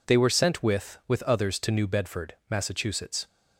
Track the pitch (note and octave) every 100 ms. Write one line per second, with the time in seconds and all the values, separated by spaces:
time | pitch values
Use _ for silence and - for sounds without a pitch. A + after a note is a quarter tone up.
0 | - B2 B2 - F3 - A2+ G2 - -
1 | - B2 - A#2 G2 - - A2 G#2 G#2
2 | F#2 F2+ D#2+ - _ G#2 - F#2+ A2 -
3 | F2+ - - _ _